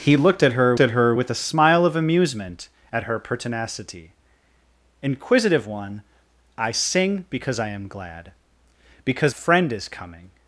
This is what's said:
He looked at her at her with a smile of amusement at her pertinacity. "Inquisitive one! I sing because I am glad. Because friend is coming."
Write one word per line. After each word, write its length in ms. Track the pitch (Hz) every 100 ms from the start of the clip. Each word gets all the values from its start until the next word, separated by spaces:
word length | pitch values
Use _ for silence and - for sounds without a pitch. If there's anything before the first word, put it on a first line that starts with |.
He 140 | 147 143
looked 240 | 175 185
at 120 | 139
her 220 | 120 123 120
at 120 | 127
her 220 | 120 120
with 160 | 117 123
a 60 | 117
smile 500 | - 160 156 170 175
of 120 | 160
amusement 720 | 160 170 170 117 92 87 - _ _
at 100 | 117
her 160 | 110 113
pertinacity. 960 | - 123 120 117 110 - 98 90 82 _ _ _ _ _ _ _ _ _
"Inquisitive 680 | 139 131 - 247 220 160 107
one! 340 | 104 98 104 _ _ _ _ _ -
I 140 | 113
sing 540 | 117 - 185 185 196 175
because 300 | 127 - 113
I 80 | 107
am 220 | 101 98
glad. 420 | 101 90 82 85 _ _ _ _ _ _ _
Because 320 | - 127 151
friend 420 | - - 175 165
is 160 | 107 -
coming." 440 | - 87 85 92 _